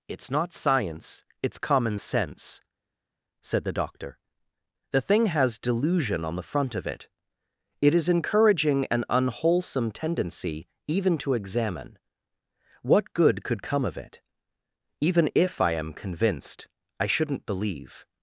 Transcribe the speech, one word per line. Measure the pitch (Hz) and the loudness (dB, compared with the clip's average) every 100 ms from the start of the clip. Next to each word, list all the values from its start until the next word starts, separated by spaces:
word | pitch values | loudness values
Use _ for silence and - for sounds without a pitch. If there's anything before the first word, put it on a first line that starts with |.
| - | -10
"It's | 95 - | -10 -4
not | 139 170 | -2 -2
science, | - 143 135 98 80 - - _ _ | -2 2 2 0 -6 -8 -12 _ _
it's | 127 - | -6 -4
common | - 139 117 104 | 2 2 2 -2
sense," | - 123 80 - - - _ _ _ _ _ _ _ _ | -2 -2 -2 -6 -12 -12 _ _ _ _ _ _ _ _
said | - 107 | -4 -2
the | 95 90 | -2 -4
Doctor. | 80 _ 69 - _ _ _ _ _ _ _ | -4 _ -14 -14 _ _ _ _ _ _ _
"The | 131 | -2
thing | - 208 220 | 2 2 2
has | 156 127 - | 2 0 0
delusion | 120 120 151 180 117 85 | -2 0 2 0 0 -2
on | 80 | -2
the | 85 - | -4 -4
front | 147 139 | -2 -2
of | 101 80 | -4 -6
it. | - - _ _ _ _ _ _ _ | -8 -14 _ _ _ _ _ _ _
It | 143 | 4
is | 170 160 | 4 2
encouraging | 170 - 208 220 170 151 139 - | 0 2 4 4 4 2 2 0
an | 117 - | -2 0
unwholesome | 123 127 - 165 175 175 135 113 | 0 0 0 2 2 0 -2 -2
tendency | - 160 165 90 - 87 78 - _ - | -2 -4 -2 -2 -4 -6 -6 -10 _ -4
even | 175 185 160 | 0 2 0
to | 143 | 0
examine. | 120 98 107 113 82 57 - _ _ _ _ _ _ _ _ | -2 0 -2 -2 -4 -10 -20 _ _ _ _ _ _ _ _
What | 123 185 - | 4 4 4
good | - 156 - | 4 4 4
could | - 113 | -2 -4
come | - 143 | -2 0
of | 110 71 | 0 -4
it? | 57 - _ _ _ _ _ _ _ _ | -12 -20 _ _ _ _ _ _ _ _
Even | 156 170 156 | 2 4 4
if | - 180 - | 2 2 2
I | 87 | 0
am | 80 78 | 2 -4
convinced, | 80 101 85 110 76 - - - _ _ _ | -6 -8 0 0 0 -6 -10 -14 _ _ _
I | 101 | -2
shouldn't | - 147 143 | 0 -2 -2
believe." | - 95 107 78 65 - _ _ | -4 -2 -2 -4 -12 -20 _ _